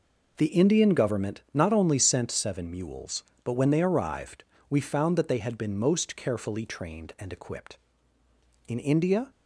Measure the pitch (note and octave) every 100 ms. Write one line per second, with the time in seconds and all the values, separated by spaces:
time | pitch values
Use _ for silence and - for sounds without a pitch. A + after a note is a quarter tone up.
0 | _ _ _ - D#3 E3 G3 A3 G#3+ D#3
1 | G#2+ G#2 G2 - _ C#3 F3+ G#3+ F3+ C#3
2 | - C3+ A#2+ - A2 F#2 E2+ F2+ E2+ C2
3 | C#2 - _ _ - B2 C3+ D3+ F#3 D#3
4 | E2+ C#2 B1+ - - _ _ C#3+ - C#3+
5 | D#3+ E3+ - B2+ B2 A2+ G#2+ G2+ B2+ E3+
6 | - - - A#2 - G#2+ A#2 - E2+ D#2+
7 | D#2+ - F#2+ - - F2 - - _ _
8 | _ _ _ _ _ _ - A#2+ C#3+ D#3
9 | F3+ G3 C4 _